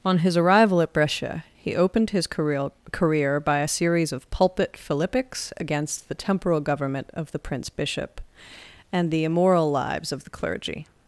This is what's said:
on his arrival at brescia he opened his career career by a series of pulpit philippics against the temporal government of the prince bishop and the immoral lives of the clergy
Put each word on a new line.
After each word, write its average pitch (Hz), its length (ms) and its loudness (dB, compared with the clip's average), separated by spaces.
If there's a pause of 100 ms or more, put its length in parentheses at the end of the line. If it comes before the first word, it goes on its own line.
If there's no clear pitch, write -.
on 185 160 4
his 170 160 2
arrival 185 460 6
at 160 120 0
brescia 151 500 0 (100)
he - 220 -8
opened 196 340 2
his 185 160 -2
career 147 440 -2 (220)
career 147 480 2
by 147 200 0
a 147 100 -2
series 170 460 0
of - 180 -10
pulpit - 460 0
philippics - 800 -4
against 151 500 -4
the - 80 -8
temporal 175 460 0
government 139 540 -4
of 160 180 -8
the 139 60 -6
prince - 300 -6
bishop - 520 -6 (720)
and 175 180 0
the 160 140 0
immoral 170 480 4
lives 139 400 -4
of 131 100 -8
the - 80 -20
clergy - 580 -8 (180)